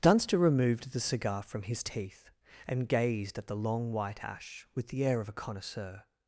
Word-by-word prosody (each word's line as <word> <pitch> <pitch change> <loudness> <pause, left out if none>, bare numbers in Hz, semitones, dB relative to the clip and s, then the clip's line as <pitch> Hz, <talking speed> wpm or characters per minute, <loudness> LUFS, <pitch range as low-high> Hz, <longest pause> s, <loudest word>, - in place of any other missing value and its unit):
Dunster 205 +4 +8
removed 130 -6 +5
the 125 - -1
cigar 110 -4 0
from 105 +1 -7
his 115 +3 -3
teeth 95 -4 -7 0.4
and 125 -2 -1
gazed 110 -4 +1
at - - -7
the 105 - -5
long 115 +2 -1
white 105 -1 -3
ash - - -9
with 125 -2 -5
the 135 +1 -1
air 125 -3 +3
of 105 - -7
a - - -8
connoisseur. 100 -1 -8
115 Hz, 190 wpm, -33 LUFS, 105-125 Hz, 0.4 s, Dunster